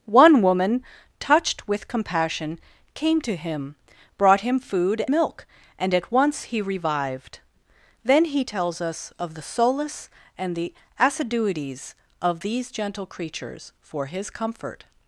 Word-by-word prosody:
One 265 +5 +10
woman, 190 +6 +3 0.4
touched 300 -3 +3
with 205 0 -3
compassion, 165 -7 -2 0.3
came 320 +1 +1
to 225 -8 -3
him, 150 -4 -7 0.4
brought 195 0 +7
him 250 +4 +1
food 200 -3 -1
milk, 320 +3 0 0.3
and 185 0 -1
at 180 +3 +1
once 280 +4 +3
he 230 -3 -3
revived. 150 -9 -4 0.6
Then 275 +7 +6
he 285 -4 -1
tells 175 -6 -3
us 165 -1 -6
of 175 -2 -6
the 160 - -12
solace 265 - -1 0.3
and 180 -2 -4
the 170 +1 -5 0.2
assiduities 220 - -1 0.3
of 175 -1 0
these 240 +6 -4
gentle 205 -3 -5
creatures 165 -3 -10
for 145 -3 -6
his 190 +8 -7
comfort. 225 0 -7
200 Hz, 135 wpm, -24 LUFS, 170-250 Hz, 0.6 s, One